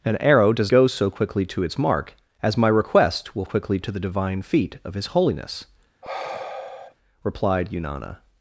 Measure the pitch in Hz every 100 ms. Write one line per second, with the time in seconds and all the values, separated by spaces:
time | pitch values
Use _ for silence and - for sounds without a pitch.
0 | - 110 143 135 104 113 101 123 131 -
1 | 98 - 101 104 92 - 87 - 151 80
2 | - _ _ _ 110 104 113 110 - -
3 | 87 - - 101 95 107 - 98 98 101
4 | 92 95 95 95 - 170 95 - - 98
5 | - 175 175 76 - - - _ _ _
6 | - - - - - - - - - _
7 | _ _ 107 - 101 92 87 87 78 71
8 | 50 - _ _